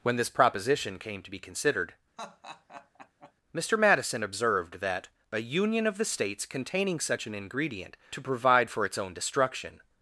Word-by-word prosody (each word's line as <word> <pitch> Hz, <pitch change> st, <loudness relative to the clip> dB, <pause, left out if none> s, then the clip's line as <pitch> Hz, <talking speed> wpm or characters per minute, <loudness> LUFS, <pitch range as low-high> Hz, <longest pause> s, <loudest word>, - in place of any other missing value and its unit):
When 120 Hz, 0 st, +1 dB
this 120 Hz, -1 st, 0 dB
proposition 130 Hz, -8 st, +2 dB
came 100 Hz, -1 st, -10 dB
to 95 Hz, -, -17 dB
be 100 Hz, -, -9 dB
considered, -, -, -1 dB, 1.6 s
Mister 165 Hz, +7 st, 0 dB
Madison 195 Hz, -, +5 dB
observed 105 Hz, +3 st, -1 dB
that -, -, -3 dB, 0.2 s
"a 110 Hz, -, -2 dB
union 205 Hz, -, 0 dB
of 215 Hz, -2 st, 0 dB
the 225 Hz, -, 0 dB
States 100 Hz, -, -2 dB
containing 175 Hz, +5 st, -2 dB
such 120 Hz, 0 st, -1 dB
an 105 Hz, -, -8 dB
ingredient 100 Hz, -, -6 dB, 0.2 s
to -, -, -7 dB
provide 125 Hz, -2 st, +4 dB
for -, -, -2 dB
its 95 Hz, -, -3 dB
own 95 Hz, -3 st, -6 dB
destruction. -, -, -1 dB
120 Hz, 155 wpm, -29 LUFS, 105-165 Hz, 1.6 s, Madison